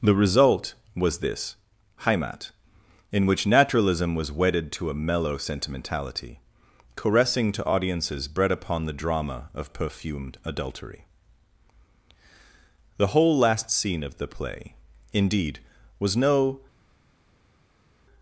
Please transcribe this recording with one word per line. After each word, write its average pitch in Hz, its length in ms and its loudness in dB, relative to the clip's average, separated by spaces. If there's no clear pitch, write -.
The 104 120 6
result 104 580 4
was 87 220 0
this - 400 -6
"Heimat," 87 460 -2
in 98 140 2
which 95 200 2
naturalism 101 680 4
was 78 160 -4
wedded 85 420 0
to 82 160 -6
a 71 40 -6
mellow 80 420 -2
sentimentality, 69 1040 -8
caressing 113 560 2
to - 140 -6
audiences 85 640 -2
bred 92 220 0
upon 82 340 -4
the 73 120 -6
drama 73 560 -4
of - 200 -10
perfumed 73 720 -8
adultery. 71 580 -8
The 101 120 4
whole 156 300 4
last 113 320 2
scene 85 340 -2
of 67 160 -10
the 73 80 -4
play, - 480 -10
indeed, 95 480 0
was 98 160 0
no 135 460 2